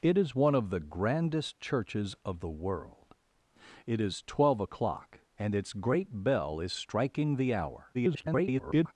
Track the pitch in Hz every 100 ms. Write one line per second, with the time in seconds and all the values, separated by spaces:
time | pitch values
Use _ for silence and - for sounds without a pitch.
0 | 165 180 170 127 147 139 101 90 73 87
1 | 104 156 165 156 143 - - 135 101 107
2 | 101 - - 90 87 78 92 87 - -
3 | _ - _ _ _ _ - - - 113
4 | 104 - - - 147 117 95 - 110 -
5 | - - _ - 104 101 98 101 113 160
6 | 190 107 104 123 73 78 90 - - -
7 | 131 - 151 135 131 107 76 62 - 127
8 | 123 143 - 175 175 131 - 151 170